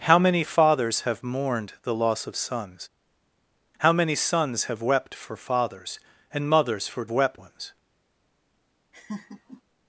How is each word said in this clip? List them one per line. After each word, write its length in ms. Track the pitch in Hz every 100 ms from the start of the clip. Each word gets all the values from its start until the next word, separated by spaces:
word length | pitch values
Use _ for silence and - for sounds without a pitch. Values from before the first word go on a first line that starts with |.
How 120 | - 170
many 260 | 180 175
fathers 580 | 156 - 156 143 117 107
have 200 | 127 110
mourned 520 | 123 131 139 117 104 -
the 100 | -
loss 320 | 113 113 110
of 100 | -
sons; 540 | - - 120 98 92 - _ _ _ _ _ _ _ _ _
how 160 | 160
many 220 | 170 165
sons 480 | 147 - 170 147 113
have 180 | - 110
wept 320 | 117 135 -
for 240 | - - 110
fathers, 640 | - 123 117 98 - - _ _ _
and 160 | 147 147
mothers 380 | 156 123 104 -
for 180 | - 107
wept 320 | 120 135
ones 380 | - 92 _ - _ _ _ _ _ _ _ _ _ _ _ _ - - 208 - 202 _ 262 _ _